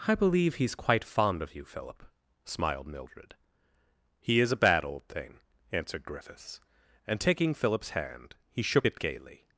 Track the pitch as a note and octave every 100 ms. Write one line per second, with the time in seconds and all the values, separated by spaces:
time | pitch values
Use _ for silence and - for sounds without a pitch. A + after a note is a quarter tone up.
0 | - G#3+ G3 F3+ F3 - B2 - - A2+
1 | - - G#2 F2 D#2 D2 C#2+ - C2 -
2 | - _ _ _ - - D#2+ C2+ C#2 C#2+
3 | B1+ - - - _ _ _ _ _ _
4 | _ _ - A#2 A#2+ B2 G#2 E2+ C#2+ C#2+
5 | _ D#2+ B1+ - _ _ _ F2 D#2+ D#2+
6 | C#2+ C#2+ - - - - _ _ _ _
7 | - G#2+ - E3+ E3 D3 A#2 G#2+ - F#2
8 | C#2 B1 B1 - _ - A2 C#3 A#2+ -
9 | D#2+ C2 C2+ - _